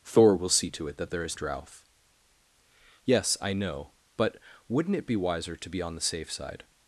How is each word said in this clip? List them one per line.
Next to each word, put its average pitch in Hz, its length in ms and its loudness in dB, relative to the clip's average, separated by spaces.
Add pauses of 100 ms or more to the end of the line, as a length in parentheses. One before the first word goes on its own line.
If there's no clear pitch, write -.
"Thor 110 320 8
will 90 140 -4
see - 220 2
to 78 160 -8
it 73 100 -10
that 87 140 -6
there 85 120 -4
is 82 140 -8
drouth." 71 500 -8 (1200)
"Yes, - 340 2
I 98 140 -4
know, 87 400 -6 (240)
but 110 200 0 (300)
wouldn't 170 300 -2
it - 100 -6
be 117 80 -2
wiser 85 400 -2
to - 140 -16
be 90 120 -6
on 85 140 -6
the 78 60 -10
safe 80 280 -6
side? - 360 -12 (220)